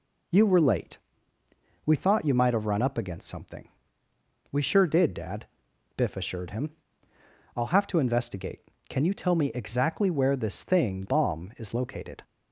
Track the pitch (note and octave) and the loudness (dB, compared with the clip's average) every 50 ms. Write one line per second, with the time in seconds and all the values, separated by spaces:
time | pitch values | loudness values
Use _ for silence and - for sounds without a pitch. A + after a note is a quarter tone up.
0 | _ _ _ _ _ _ - G3 A3 G3+ F#3 F3 D#3+ C3 G2 D#2 - _ - - | _ _ _ _ _ _ 4 4 6 6 6 6 6 4 4 2 -2 _ -20 -20
1 | _ _ _ _ _ _ _ _ _ _ _ _ _ _ _ _ _ - D#3 - | _ _ _ _ _ _ _ _ _ _ _ _ _ _ _ _ _ 0 0 2
2 | - F#3 G#3 G#3+ - D3+ B2+ B2 B2+ B2+ A#2+ A2 G#2+ G#2+ G#2 G#2 A#2 C3+ - A#2 | 4 2 2 2 2 2 2 4 4 4 2 0 0 0 0 2 0 0 0 -2
3 | G2 F#2+ E2+ F2 - - - E2+ F2+ - F2+ F#2 - - _ _ _ _ _ _ | -4 -4 -6 -6 -8 -8 -8 -10 -10 -12 -14 -16 -16 -18 _ _ _ _ _ _
4 | _ _ _ _ _ _ _ _ _ _ - C#3+ C#3+ - - G3 F#3+ D3+ D3 E3+ | _ _ _ _ _ _ _ _ _ _ -4 -2 -2 2 2 2 2 4 4 2
5 | F#3 A#2 E2+ - E2 E2 G2 A2 - _ _ _ _ _ _ _ _ _ _ - | 2 2 -2 -6 -8 -6 -8 -8 -10 _ _ _ _ _ _ _ _ _ _ -2
6 | B2 A2+ - G2 F#2 - - F2+ F2+ E2+ F2 A2 C#3 D#3 - _ _ _ _ _ | -2 -2 -2 -6 -6 -6 -6 -6 -6 -6 -6 -6 -6 -6 -8 _ _ _ _ _
7 | _ _ _ _ _ _ _ _ _ _ _ B2 A#2 A2+ E3 G3 G#3 - - E3 | _ _ _ _ _ _ _ _ _ _ _ -6 -2 2 2 0 0 2 0 0
8 | C#3 A#2+ A#2+ A#2 - - - F#2+ - F2 - - _ _ _ _ _ _ - C3 | 2 2 0 0 0 -2 -8 -6 -6 -8 -10 -10 _ _ _ _ _ _ -2 0
9 | C#3+ F3+ G3 - - F3+ F3+ E3 D3+ C3+ - B2+ - - - B2 C3 D#3+ - - | 0 0 -2 -2 -2 0 0 2 0 0 -2 -6 -6 -2 0 0 0 0 0 0
10 | G#3+ F#3+ E3 C#3 C3 C3+ C#3 C3+ A2+ G#2 - - - - F3+ F3+ C#3 G2+ F#2+ F#2+ | -2 0 2 2 2 2 0 0 -2 -4 -4 -6 -2 0 2 2 2 0 -2 -4
11 | F#2+ - C3 D#3 C#3+ G2 D#2 D#2 F2 G2 - - A#2 - - B2 B2+ - - F2+ | -4 0 0 2 2 0 -2 -4 -8 -12 -10 -12 -10 -4 -4 -4 -4 -4 -6 -10
12 | - D2 C#2+ - - _ _ _ _ _ | -10 -10 -14 -14 -18 _ _ _ _ _